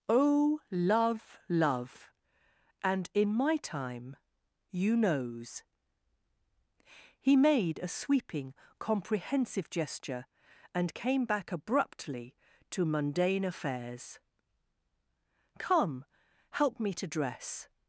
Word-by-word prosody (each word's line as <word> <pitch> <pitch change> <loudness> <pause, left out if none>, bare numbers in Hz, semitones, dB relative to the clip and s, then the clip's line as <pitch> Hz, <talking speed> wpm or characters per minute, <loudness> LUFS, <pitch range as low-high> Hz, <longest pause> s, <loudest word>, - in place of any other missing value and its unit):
Oh, 290 +5 +5
Love, 220 +5 +1
Love! 145 -8 0 0.7
And 190 -1 0
in 205 0 +3
my 285 +8 +3
time, 130 - -7 0.5
you 200 +4 +1
knows" 130 - -1 1.6
He 275 +1 +6
made 265 - +5
a 180 - -4
sweeping, 175 - -1 0.2
comprehensive 215 - -1
gesture, 140 -6 -4 0.5
and 175 -1 0
came 260 0 +1
back 210 -4 -2
abruptly 145 - -2 0.4
to 180 -3 +1
mundane 170 +6 +1
affairs. 125 -8 -6 1.4
"Come, 150 - +1 0.5
help 275 -5 +1
me 205 -3 -1
to 190 - -5
dress." 145 -5 -4
185 Hz, 90 wpm, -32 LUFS, 145-230 Hz, 1.6 s, He